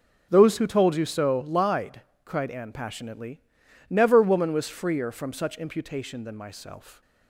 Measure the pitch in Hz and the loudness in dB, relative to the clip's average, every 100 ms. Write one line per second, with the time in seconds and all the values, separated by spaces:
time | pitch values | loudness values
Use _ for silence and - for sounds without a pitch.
0 | _ _ _ 175 220 - 214 208 185 156 | _ _ _ 8 8 6 0 4 4 2
1 | 156 - 143 131 147 170 202 160 101 - | -4 -2 0 -2 -2 -2 0 -2 -6 -16
2 | _ _ - 160 135 123 113 117 113 - | _ _ -8 -6 -6 -10 -14 -12 -12 -10
3 | 117 110 117 147 _ _ _ _ _ 185 | -14 -12 -14 -14 _ _ _ _ _ 2
4 | 226 240 202 185 165 156 151 - 180 156 | 6 6 6 2 2 -2 -4 -8 -4 -4
5 | 117 - 139 127 156 - 160 160 151 139 | -6 -8 -10 -6 -8 -8 -8 -8 -8 -10
6 | 127 123 110 107 104 - 104 101 - - | -10 -12 -12 -12 -14 -16 -18 -18 -20 -20
7 | _ _ | _ _